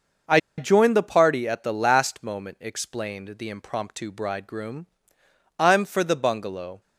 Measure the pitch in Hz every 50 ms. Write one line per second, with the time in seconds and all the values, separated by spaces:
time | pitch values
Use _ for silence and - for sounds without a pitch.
0 | _ _ _ _ _ - 160 160 _ _ _ - 131 - 196 208 226 233 226 214
1 | - - - 170 165 160 147 127 120 113 113 - - 120 110 107 113 120 127 131
2 | 135 - - - - 113 104 101 98 95 90 _ - 113 110 - - _ - 117
3 | 107 104 101 98 98 101 104 104 117 110 104 101 - - - 113 104 98 _ -
4 | 117 107 95 107 107 101 98 98 98 - 110 110 107 110 123 151 175 _ _ _
5 | _ _ _ _ _ _ _ _ _ _ _ - 160 175 190 196 202 - - 190
6 | 185 165 165 139 123 123 113 110 101 101 95 92 90 90 92 98 _ _ _